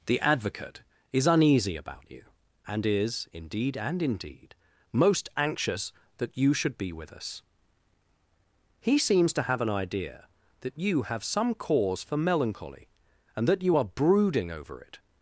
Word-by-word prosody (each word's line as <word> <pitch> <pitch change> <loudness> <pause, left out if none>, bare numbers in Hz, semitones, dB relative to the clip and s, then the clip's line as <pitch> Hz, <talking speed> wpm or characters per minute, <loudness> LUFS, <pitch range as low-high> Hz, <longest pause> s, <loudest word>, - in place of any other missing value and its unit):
The 120 +2 +2
Advocate 135 -9 -1 0.3
is 130 +3 +3
uneasy 145 - +5
about 75 - -13
you, - - -17 0.4
and 105 +2 -3
is, 105 +3 0
indeed 105 - -4
and 175 +6 -3
indeed, 125 - -5 0.4
most 195 +1 +3
anxious 150 +1 -1 0.2
that - - -6
you 135 +2 +4
should 140 -2 -1
be 95 -3 -5
with 80 -2 -13
us. - - -9 1.4
He 255 +6 +3
seems 185 - +4
to 150 - 0
have 125 0 -1
an 115 - 0
idea 100 -2 -5 0.4
that 130 +3 -8
you 170 -5 0
have 110 0 -6
some 220 - 0
cause 95 - 0
for 150 - -5
melancholy, 140 - -2 0.5
and 115 - -1
that 190 0 +3
you 180 -4 +4
are 140 -6 +3
brooding 155 - +2
over 75 -3 -12
it. - - -20
130 Hz, 155 wpm, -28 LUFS, 100-165 Hz, 1.4 s, uneasy